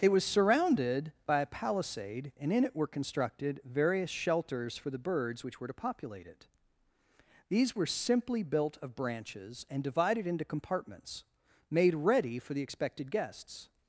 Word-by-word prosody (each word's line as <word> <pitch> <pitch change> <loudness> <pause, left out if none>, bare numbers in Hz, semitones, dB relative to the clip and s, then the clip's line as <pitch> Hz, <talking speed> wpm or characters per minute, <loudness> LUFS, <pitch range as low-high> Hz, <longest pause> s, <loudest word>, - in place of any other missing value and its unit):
It 195 0 +8
was 190 -1 +5
surrounded 200 - +4
by 145 -1 +4
a - - -1
palisade, 140 - -4
and 145 +4 -3
in 245 +5 +5
it 270 - -1
were 155 -1 0
constructed 140 0 -3
various 155 +7 +1
shelters 155 -10 -1
for 145 - -6
the 135 - -5
birds 120 -6 -3
which 125 - -9
were 125 - -7
to 135 - -8
populate 120 - -7
it. - - -21 1.0
These 235 +5 +3
were 175 -5 +1
simply 240 - +1
built 150 -3 0
of 140 -6 -11
branches 115 -3 -7
and 140 +1 -4
divided 175 - +2
into 170 -3 -2
compartments, 150 - -6 0.5
made 175 +3 +6
ready 170 - +3
for 145 +4 -8
the 140 - -1
expected 135 +1 -5
guests. - - -5
150 Hz, 160 wpm, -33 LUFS, 130-190 Hz, 1.0 s, It